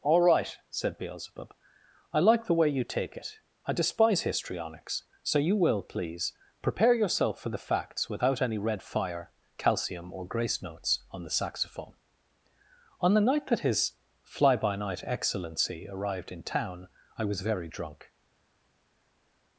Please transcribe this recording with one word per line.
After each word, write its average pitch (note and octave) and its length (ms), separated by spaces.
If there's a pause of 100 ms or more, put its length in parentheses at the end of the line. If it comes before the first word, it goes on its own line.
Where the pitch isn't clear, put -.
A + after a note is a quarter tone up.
"All D#3+ 180
right," D#3+ 360 (140)
said - 260
"Beelzebub." - 560 (580)
"I D#3+ 80
like A3+ 260
the F3 100
way E3 120
you C#3 160
take G2+ 320
it. - 220 (300)
I C#3+ 60
despise F#3+ 480
histrionics; - 840 (180)
so - 160
you D#3 180
will C#3 280
please E2+ 500 (300)
prepare A#3 320
yourself E3+ 440
for - 100
the A2 140
facts - 460
without B2 320
any A2+ 160
red G#2 240
fire, F2+ 500 (280)
calcium F2+ 520
or F#2 140
grace A2+ 340
notes - 520
on F#2 120
the D#2+ 60
saxophone. - 640 (1040)
"On F#3 140
the G#3 80
night C#4 260
that - 120
His - 320 (320)
Fly C#3 320
by G#2 200
night G2+ 280
Excellency F2+ 840
arrived G2 440
in F2 100
town F2+ 460 (280)
I A2+ 100
was G2+ 160
very F#2+ 260
drunk. E2 480 (1500)